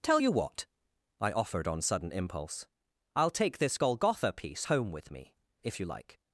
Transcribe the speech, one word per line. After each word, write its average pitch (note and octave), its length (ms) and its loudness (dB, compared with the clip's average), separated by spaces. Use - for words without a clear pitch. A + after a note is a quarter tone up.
"Tell D#4 180 6
you C4 140 6
what," G2 360 0
I G2+ 140 0
offered F2 340 0
on E2 140 0
sudden E2+ 320 -2
impulse; F2 540 -6
"I'll E3 140 4
take G3 280 0
this C#3+ 180 0
Golgotha B2+ 580 2
piece - 320 -10
home B2+ 280 0
with D2+ 180 -10
me, C2 280 -16
if - 160 -6
you F#2+ 60 -4
like." B1 340 -12